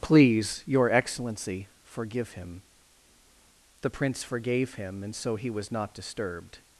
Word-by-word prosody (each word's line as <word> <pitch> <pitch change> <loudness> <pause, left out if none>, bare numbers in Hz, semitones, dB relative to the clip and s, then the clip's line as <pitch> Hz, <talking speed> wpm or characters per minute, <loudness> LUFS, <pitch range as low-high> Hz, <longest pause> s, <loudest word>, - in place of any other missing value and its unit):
Please, 120 -9 +7
Your 130 -4 +5
Excellency, 110 -5 0 0.2
forgive 115 0 -6
him." 90 +1 -13 1.2
The - - 0
Prince 135 -4 -2
forgave 125 +1 -1
him 100 -1 -9
and 105 +2 -8
so 115 -3 -2
he 120 +4 -5
was 105 0 -6
not 105 -3 -4
disturbed. 85 -1 -8
115 Hz, 130 wpm, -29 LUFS, 100-125 Hz, 1.2 s, Please